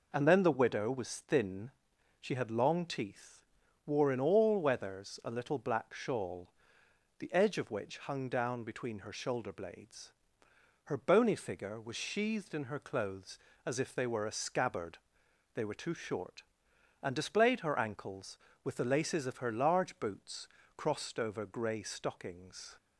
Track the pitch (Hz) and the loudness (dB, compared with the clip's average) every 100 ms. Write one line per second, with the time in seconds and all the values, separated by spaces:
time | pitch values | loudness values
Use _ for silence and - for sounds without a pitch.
0 | _ 143 143 190 175 131 120 107 107 131 | _ 4 8 8 8 6 4 4 0 -2
1 | 113 - - 147 98 95 117 _ _ _ | -6 -8 2 2 2 -4 -10 _ _ _
2 | _ _ - 131 117 113 135 170 170 - | _ _ -6 -4 -2 2 4 2 -2 -6
3 | 104 - - - _ _ _ _ - 147 | -6 -8 -20 -20 _ _ _ _ -2 4
4 | 143 127 143 208 220 208 147 120 98 98 | 4 4 4 6 6 4 4 2 0 -8
5 | 101 - 123 117 - 143 123 110 - - | -12 -10 -6 -6 -2 -4 0 0 -2 -10
6 | - 123 90 90 87 _ _ _ _ _ | -4 -2 -2 -8 -12 _ _ _ _ _
7 | _ _ - 170 208 165 120 104 - - | _ _ 0 2 4 2 -4 -6 -6 -10
8 | - 139 131 127 120 123 113 - 127 107 | -6 -4 -2 0 0 -2 -6 -8 -8 -8
9 | 104 - - 120 104 90 92 - 107 - | -10 -8 -4 -4 -6 -10 -10 -12 -18 -18
10 | - _ _ _ _ _ _ _ - 135 | -20 _ _ _ _ _ _ _ -6 -4
11 | - 196 233 175 - 95 101 110 110 110 | 6 6 6 2 -4 -8 -8 -8 -8 -8
12 | - 208 214 220 - 156 135 143 - 135 | -4 -2 -2 -2 -4 -8 -6 -8 -4 -2
13 | 101 95 - - _ _ - 127 123 - | -2 -4 -12 -18 _ _ -6 -2 -2 -2
14 | 123 113 107 - - - 127 101 85 - | 0 0 -2 -4 -4 0 0 0 -8 -12
15 | _ _ _ _ _ - 104 104 - 165 | _ _ _ _ _ -6 -6 -4 -6 -6
16 | - 113 92 - _ _ _ _ _ _ | -4 -6 -6 -14 _ _ _ _ _ _
17 | 139 131 - 208 233 262 160 139 110 101 | -4 -2 0 6 6 6 0 0 0 -4
18 | 107 95 - - - _ - - 123 143 | -10 -10 -12 -18 -20 _ -6 -2 2 2
19 | 156 170 127 - 123 110 143 180 180 - | 2 -2 -4 -4 -4 2 4 4 0 -4
20 | 113 98 - - - - _ - 156 143 | -4 -4 -12 -14 -14 -20 _ -4 -2 -2
21 | - - 113 104 101 - 113 110 98 - | -4 -4 -4 -4 -6 -2 -2 -2 -6 -6
22 | 139 - 107 87 92 - - - _ | -6 -6 -12 -12 -16 -16 -18 -20 _